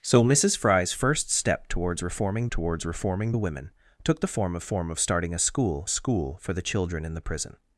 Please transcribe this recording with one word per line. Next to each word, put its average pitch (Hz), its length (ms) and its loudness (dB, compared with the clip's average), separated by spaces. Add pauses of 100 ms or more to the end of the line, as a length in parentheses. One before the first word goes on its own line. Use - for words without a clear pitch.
So 120 200 6
Missus 143 320 4
Fry's 92 360 4
first - 400 0
step - 380 0
towards 87 320 0
reforming 101 500 -2
towards 85 340 -2
reforming 98 480 -2
the 117 80 0
women 80 340 -4 (320)
took 160 160 2
the 196 80 0
form 92 260 0
of 87 120 -6
form 90 280 -2
of 80 120 -4
starting 87 340 0
a 85 60 -4
school 90 480 0
school 85 520 -2
for 90 140 -4
the 87 80 -2
children 85 420 -2
in 80 80 -8
the 85 80 -8
prison. - 380 -6 (200)